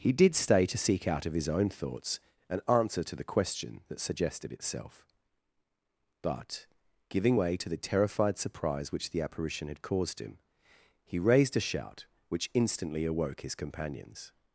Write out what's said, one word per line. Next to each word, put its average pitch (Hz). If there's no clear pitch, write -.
He 127
did 170
stay 95
to -
seek -
out 78
of 78
his 78
own 92
thoughts -
an 92
answer 117
to -
the -
question -
that -
suggested -
itself; -
but -
giving 113
way 90
to -
the 82
terrified 104
surprise 73
which -
the 82
apparition 76
had 76
caused 92
him, 53
he 87
raised 123
a 107
shout 50
which -
instantly 80
awoke 80
his 65
companions. 71